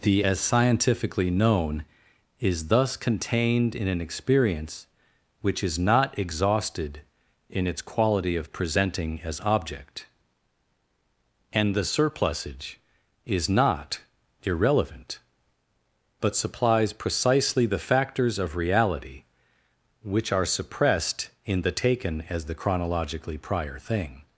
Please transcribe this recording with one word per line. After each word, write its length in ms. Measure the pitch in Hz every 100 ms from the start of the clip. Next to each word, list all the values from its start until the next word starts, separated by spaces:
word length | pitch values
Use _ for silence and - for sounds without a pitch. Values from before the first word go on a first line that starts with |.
The 240 | 101 98
as 160 | 98 95
scientifically 880 | - 120 123 113 - 117 107 - 90
known 560 | 90 113 101 80 76 76 _ _ _ _ _
is 300 | 104 85 80
thus 260 | 117 131
contained 800 | - - 104 - 117 117 120 120
in 140 | - 95
an 120 | 87
experience 880 | 82 - - 135 117 80 78 - - _ _ _ _ _
which 200 | 101 92
is 160 | 92 82
not 400 | 92 120 135 -
exhausted 840 | 90 78 98 107 - - 76 71 - _ _ _ _
in 160 | 98 90
its 160 | 82
quality 540 | - - 110 101 90 85
of 160 | 78
presenting 680 | - 85 85 98 85 80 80
as 160 | 82 80
object. 680 | 104 107 82 76 - - - _ _ _ _ _ _ _ _ _ _ _ _ _ _
And 220 | 110 104
the 80 | 98
surplusage 960 | 90 - 151 - 85 76 - 65 - - _ _ _ _
is 240 | - 95 82
not 500 | 98 135 78 71 - _ _ _ _
irrelevant, 760 | - 85 117 143 80 69 - - _ _ _ _ _ _ _ _ _ _
but 160 | 107 -
supplies 560 | 104 - 120 113 110
precisely 760 | - - - 127 135 - - 117
the 120 | 92
factors 600 | - 127 135 - 123 98
of 160 | 90
reality 680 | 87 85 101 110 78 67 67 _ _ _ _ _ _ _ _
which 300 | 107 104 110
are 140 | 95
suppressed 840 | 90 - 90 - 143 90 - - - _
in 180 | - 92
the 100 | 87
taken 500 | - 123 123 90 80 78
as 160 | 85
the 100 | 78
chronologically 840 | 80 104 90 87 87 78 80 - 78
prior 440 | - 92 73 69
thing. 420 | - 110 73 64 _